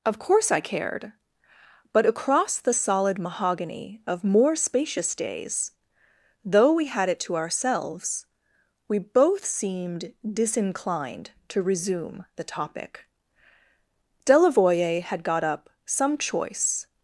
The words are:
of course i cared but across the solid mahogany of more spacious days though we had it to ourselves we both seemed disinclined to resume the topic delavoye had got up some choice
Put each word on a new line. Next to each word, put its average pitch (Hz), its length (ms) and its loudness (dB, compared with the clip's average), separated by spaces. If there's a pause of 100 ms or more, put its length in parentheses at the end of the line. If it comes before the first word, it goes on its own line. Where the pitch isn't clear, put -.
of 214 120 0
course 427 340 2
i 156 100 2
cared - 520 -6 (800)
but 220 120 6
across 269 520 2
the - 160 0
solid 196 460 0
mahogany 180 880 -4
of 180 180 -4
more 226 320 6
spacious - 580 -2
days - 580 -6 (720)
though 214 280 6
we 330 140 2
had 196 240 -2
it 175 100 -2
to - 160 -4
ourselves 165 920 -4 (600)
we 208 100 0
both 294 460 2
seemed 180 680 -6 (180)
disinclined 190 1000 -2 (180)
to 196 120 0
resume 180 640 -2 (100)
the 165 80 -10
topic - 600 -8 (1200)
delavoye 180 760 4
had 175 220 -8
got 165 200 0
up 151 260 -4 (160)
some 294 320 0
choice - 680 -4 (180)